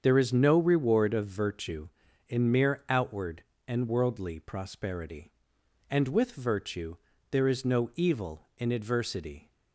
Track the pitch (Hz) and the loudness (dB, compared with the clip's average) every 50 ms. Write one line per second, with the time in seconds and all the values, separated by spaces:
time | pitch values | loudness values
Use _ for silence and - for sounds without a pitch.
0 | - 131 131 135 131 113 123 123 135 147 156 170 165 175 175 165 135 117 113 110 | 4 6 4 4 4 4 4 4 6 6 6 6 4 4 2 4 4 4 4 4
1 | 107 104 110 110 104 101 95 101 104 104 98 - - - 82 78 78 85 _ _ | 4 4 2 -2 -2 -4 -4 -2 -2 -2 -2 -6 -10 -8 -8 -10 -10 -14 _ _
2 | _ _ _ _ _ _ 127 120 123 117 120 127 135 139 139 - _ - 131 131 | _ _ _ _ _ _ -2 0 2 4 4 4 4 2 0 -2 _ -2 -2 -2
3 | 127 123 107 101 95 85 80 85 _ _ _ _ _ - 120 120 123 113 117 123 | -2 -2 -6 -6 -6 -6 -8 -12 _ _ _ _ _ -4 -4 -2 -2 0 2 2
4 | 123 123 113 104 95 87 82 80 _ - - 98 95 95 - _ - 98 92 87 | 2 0 0 -4 -8 -8 -8 -10 _ -10 -10 -10 -8 -10 -10 _ -8 -6 -6 -6
5 | 82 78 80 73 - - _ _ _ _ _ _ _ _ _ _ _ _ 135 143 | -8 -10 -12 -14 -16 -20 _ _ _ _ _ _ _ _ _ _ _ _ -2 0
6 | 143 131 143 214 254 247 - 139 123 123 107 98 - - - 92 82 80 - _ | 0 2 0 0 0 0 -4 -6 -4 -2 -2 -2 -4 -8 -8 -8 -8 -8 -10 _
7 | _ _ _ _ _ _ - 135 131 135 131 127 - 123 127 120 120 117 _ - | _ _ _ _ _ _ -2 0 2 2 0 0 0 0 0 0 0 -2 _ -2
8 | 175 180 151 113 98 82 78 76 _ _ _ _ 120 120 120 117 104 107 120 120 | 0 0 0 0 -4 -10 -10 -14 _ _ _ _ -2 -2 -2 -2 -2 -2 -2 -2
9 | 113 - - 95 76 76 73 73 - _ _ _ _ _ | -2 -2 -6 -8 -8 -8 -14 -14 -20 _ _ _ _ _